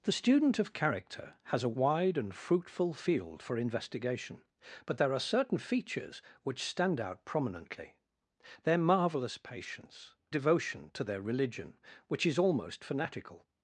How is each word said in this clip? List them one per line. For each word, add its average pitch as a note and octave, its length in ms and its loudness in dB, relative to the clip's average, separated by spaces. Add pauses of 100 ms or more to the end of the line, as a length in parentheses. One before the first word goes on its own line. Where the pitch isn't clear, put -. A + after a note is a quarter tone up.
The - 160 0
student C#4 380 6
of - 160 -2
character - 680 -2
has A#2+ 200 0
a A#2 120 0
wide D#3+ 420 2
and G#2 160 -2
fruitful F3 600 0
field F#2 500 -2
for B2 120 -2
investigation, A#2+ 880 -4 (460)
but - 100 -2
there C3+ 160 4
are C3+ 60 0
certain B3 400 2
features - 640 -4 (180)
which C3 220 -6
stand F3+ 360 0
out F#2+ 240 -6
prominently A2+ 720 -4 (680)
their E3 160 2
marvellous E3 580 2
patience, - 800 -14 (140)
devotion D3 640 0
to - 100 -6
their G2+ 180 -2
religion, A2+ 540 -2 (320)
which - 180 -2
is D#3+ 140 2
almost C3+ 460 0
fanatical. - 600 -6 (180)